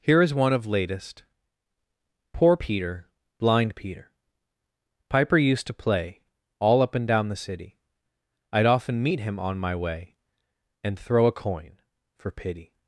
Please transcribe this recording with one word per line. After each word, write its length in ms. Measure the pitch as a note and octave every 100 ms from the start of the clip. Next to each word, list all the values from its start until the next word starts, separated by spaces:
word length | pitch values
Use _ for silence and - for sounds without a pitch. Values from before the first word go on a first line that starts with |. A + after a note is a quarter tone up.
Here 200 | - D#3+
is 100 | F3
one 180 | C3+ C3
of 140 | C3
latest: 600 | A2 G#2 F2+ F#2+ - - _ _ _ _ _ _ _ _ _ _ _
Poor 240 | - E3+
Peter 540 | F3 - G2+ F2+ F2+ _ _ _ _
Blind 380 | A2+ A2+ A2+
Peter 380 | - G2 F2+ - _ _ _ _ _ _ _ _ _ _
Piper 280 | C3+ D3 E3+
used 300 | C#3 B2+ -
to 60 |
play 480 | - - G2 E2+ - _ _ _ _
All 200 | G#2 B2
up 140 | B2+
and 100 | B2+
down 220 | A#2 A2 G#2+
the 80 |
city; 440 | G2+ - F2+ F#2 _ _ _ _ _ _ _ _
I'd 120 | A2
often 380 | A2+ B2 - A#2+
meet 160 | C3+ E3
him 220 | G#2+ G2+
on 180 | F#2 F#2+
my 160 | F#2
way, 400 | F2 F2 D#2+ F2 _ _ _ _ _ _ _
And 120 | G#2 G2
throw 300 | - A#2+ A#2
a 60 |
coin 480 | - G#2 E2 D2+ _ _ _ _
for 160 | _ G2+
pity. 440 | - F#2 E2+ E2 _